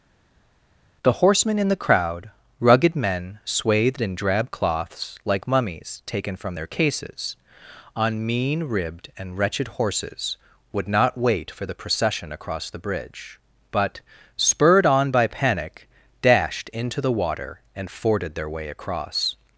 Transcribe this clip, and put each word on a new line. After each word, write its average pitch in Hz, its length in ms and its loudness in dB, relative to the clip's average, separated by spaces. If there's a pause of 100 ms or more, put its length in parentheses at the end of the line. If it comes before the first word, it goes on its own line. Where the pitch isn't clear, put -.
(1040)
The - 180 4
horsemen 208 380 4
in 202 100 2
the 190 140 0
crowd, 87 460 0 (300)
rugged 127 360 6
men 98 480 -2
swathed 113 600 0
in 95 120 -2
drab 101 360 0
cloths - 760 -4
like 98 220 0
mummies 120 580 -2
taken 98 320 -4
from 90 200 -8
their 80 120 -6
cases, - 720 -4 (580)
on 110 320 0
mean 131 380 -2
ribbed 87 520 -4
and 92 200 -10
wretched 101 320 0 (100)
horses, - 580 -4 (360)
would 98 160 -4
not 107 280 2
wait 117 340 0
for - 140 -10
the 90 100 -8
procession - 580 -2
across 80 360 -6
the 85 140 -14
bridge, - 560 -8 (320)
but, 101 300 -2 (340)
spurred 175 500 6
on 139 240 4
by 120 200 4
panic, 95 580 -4 (340)
dashed 110 500 4
into 120 300 -4
the 131 120 0
water 78 480 -4 (160)
and 98 120 -8
forded 92 460 0
their 78 140 -6
way 78 180 -6
across. - 680 -4 (200)